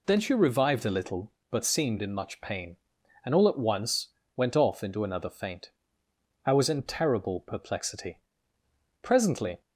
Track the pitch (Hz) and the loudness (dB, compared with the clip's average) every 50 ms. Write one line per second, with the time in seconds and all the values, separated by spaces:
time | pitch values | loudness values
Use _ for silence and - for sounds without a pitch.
0 | _ - 196 214 214 - 269 233 185 135 117 135 131 143 143 113 - 113 95 95 | _ 2 2 2 2 2 4 4 4 4 4 2 2 2 2 0 0 0 0 0
1 | 90 - 98 90 98 - _ _ _ _ - 113 - - - - 151 123 107 98 | -2 -2 -6 -8 -8 -10 _ _ _ _ -4 -2 -2 0 0 0 0 0 -2 -2
2 | 104 98 101 98 95 - - _ - - 104 95 87 87 87 _ _ _ _ _ | -4 -4 -4 -6 -6 -8 -12 _ -8 -8 -8 -8 -8 -12 -16 _ _ _ _ _
3 | _ _ _ _ _ 123 139 180 208 202 - 135 117 110 104 104 117 113 - - | _ _ _ _ _ 0 4 4 4 4 2 2 0 0 0 0 -2 -4 -4 -4
4 | - _ _ _ _ _ _ - 127 123 - 151 143 107 - - - 101 95 104 | -6 _ _ _ _ _ _ -2 0 2 4 4 4 4 2 -2 -8 -6 -4 -4
5 | 107 98 92 90 90 90 - - - 98 90 85 - - _ _ _ _ _ _ | -2 -2 -4 -4 -6 -8 -8 -8 -8 -8 -8 -10 -16 -20 _ _ _ _ _ _
6 | _ _ _ _ _ _ _ _ _ 139 135 139 131 151 156 143 127 - - - | _ _ _ _ _ _ _ _ _ 2 4 4 4 2 0 -2 -4 -8 -4 -2
7 | 165 156 123 101 - 101 92 90 _ - 110 104 - - 101 90 - - - 87 | 0 2 2 0 0 -4 -4 -4 _ -8 -10 -10 -6 -6 -6 -6 -6 -8 -10 -8
8 | - 90 82 _ _ _ _ _ _ _ _ _ _ _ _ _ _ _ _ _ | -10 -10 -12 _ _ _ _ _ _ _ _ _ _ _ _ _ _ _ _ _
9 | - - 240 262 226 185 135 - 113 90 87 - _ _ _ | -2 2 2 4 4 2 0 -2 -4 -6 -6 -8 _ _ _